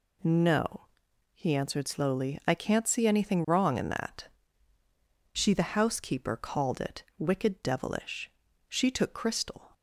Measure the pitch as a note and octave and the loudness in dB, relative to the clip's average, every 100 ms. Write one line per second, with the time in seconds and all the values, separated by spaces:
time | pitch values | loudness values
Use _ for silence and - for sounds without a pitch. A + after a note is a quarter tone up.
0 | _ _ E3+ E3 E3+ D3+ - - _ _ | _ _ 2 4 6 4 0 -6 _ _
1 | _ _ _ _ F3 C#3 C3+ D3 C3+ - | _ _ _ _ 0 0 0 -4 -4 -2
2 | C#3+ B2+ C3 D3 - E3+ - A3 A3+ - | 0 0 -2 -4 -2 -2 2 2 2 2
3 | A3+ G#3 G3+ F3+ D#3 F3 F#3 A#2+ E2 - | 2 2 2 0 2 4 4 0 -2 -4
4 | - - - _ _ _ _ _ _ _ | -6 -14 -20 _ _ _ _ _ _ _
5 | _ _ _ - - F#3+ E3+ G#3 A3 - | _ _ _ -2 2 2 0 2 0 0
6 | - C3 - A2 - - C3+ - - - | -4 -4 -2 -6 -4 -2 -2 -2 -6 -8
7 | - _ D#3 F#3+ A3 F#3 - C3 - - | -20 _ -2 0 0 -2 -4 -4 -4 -6
8 | - - - _ _ _ _ - B3+ - | -8 -12 -12 _ _ _ _ 0 0 0
9 | F3+ - A3+ - - - - _ | -2 -2 -4 -4 -6 -10 -18 _